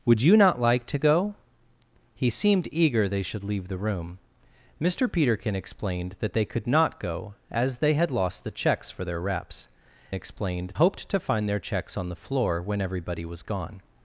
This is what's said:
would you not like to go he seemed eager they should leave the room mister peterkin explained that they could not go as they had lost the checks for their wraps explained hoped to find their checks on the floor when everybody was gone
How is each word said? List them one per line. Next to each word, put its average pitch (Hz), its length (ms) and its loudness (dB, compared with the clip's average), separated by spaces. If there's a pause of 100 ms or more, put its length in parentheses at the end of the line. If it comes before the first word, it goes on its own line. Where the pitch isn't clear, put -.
would 117 200 6
you 175 120 8
not 196 240 6
like 120 280 2
to - 100 -4
go 160 380 2 (800)
he 123 160 0
seemed 202 400 2
eager 131 360 2
they 98 140 0
should 98 220 -6
leave 98 240 -2
the 95 100 -4
room 92 400 -4 (640)
mister 180 280 0
peterkin 120 480 0
explained 92 640 -4
that - 140 -4
they 110 100 2
could - 220 -4
not 147 340 0
go 92 360 -6 (160)
as 127 260 -2
they 151 160 2
had 160 160 0
lost 98 340 -2
the 110 80 -6
checks - 380 -2
for - 160 -8
their 87 160 -4
wraps - 480 -6 (440)
explained 90 600 -4
hoped - 380 0
to 190 100 0
find 107 280 -2
their 101 120 0
checks - 360 -4
on 90 140 -2
the 85 120 -8
floor 95 420 -2
when 101 180 -2
everybody 87 440 -4
was 85 180 -8
gone 95 380 -6 (240)